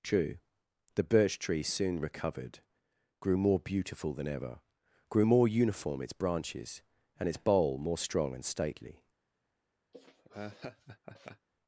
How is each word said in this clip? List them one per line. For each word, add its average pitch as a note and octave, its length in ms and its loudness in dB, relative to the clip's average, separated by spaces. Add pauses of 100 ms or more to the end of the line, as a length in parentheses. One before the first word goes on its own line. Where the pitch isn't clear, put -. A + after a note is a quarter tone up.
True, F#2 340 0 (580)
the G2+ 80 0
birch G#2+ 360 4
tree D#2+ 240 -2
soon F#2 360 -2
recovered, D2 600 -6 (600)
Grew F#2+ 180 2
more F#2+ 240 4
beautiful F#2 540 -4
than C#2+ 120 -6
ever, B1+ 340 -6 (500)
Grew G#2+ 160 6
more A#2+ 240 8
uniform G#2 540 0
its B1+ 100 -8
branches, E2 720 -6 (360)
And F2 100 -2
its D#2+ 100 -4
bole E2 400 4
more D#2+ 200 -2
strong D2 340 -2
and B1+ 120 -10
stately. - 600 -6 (2750)